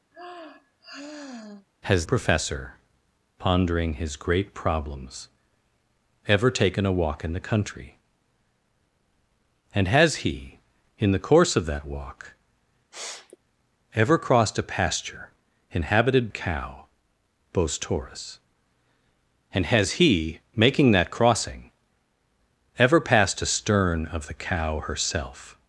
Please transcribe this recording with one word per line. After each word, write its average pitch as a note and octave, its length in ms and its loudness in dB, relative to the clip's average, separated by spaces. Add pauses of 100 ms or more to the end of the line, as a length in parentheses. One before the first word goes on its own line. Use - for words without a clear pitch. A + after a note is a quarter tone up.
(1900)
Has F2 180 2
professor, D#2 720 -2 (640)
pondering E2+ 560 0
his D#2 240 -8
great F2+ 360 -4
problems, C#2+ 760 -8 (1000)
ever G#2 220 4
taken G2+ 340 0
a G2 80 0
walk D#2+ 320 -2
in E2 80 -6
the F2+ 80 -6
country? - 600 -6 (1700)
And G2 140 2
has D3 280 4
he, C2+ 440 -8 (380)
in G2+ 140 2
the F#2+ 140 -2
course E3+ 300 6
of F#2+ 120 0
that D2 180 -6
walk, C#2+ 480 -12 (1600)
ever A2 220 4
crossed A#2 420 2
a G#2+ 40 -2
pasture - 680 -6 (420)
inhabited A#2 600 2
cow C2+ 600 -8 (680)
(Bos E2 240 0
taurus)? - 640 -8 (1120)
And F#2+ 140 0
has G#2 240 2
he, E2+ 480 2 (140)
making B2+ 380 4
that F2+ 180 4
crossing, D2+ 640 0 (1040)
ever C3+ 220 6
passed - 420 2
astern F2 680 0
of E2 200 -8
the - 80 -12
cow D#2 460 -4
herself? - 760 -8 (120)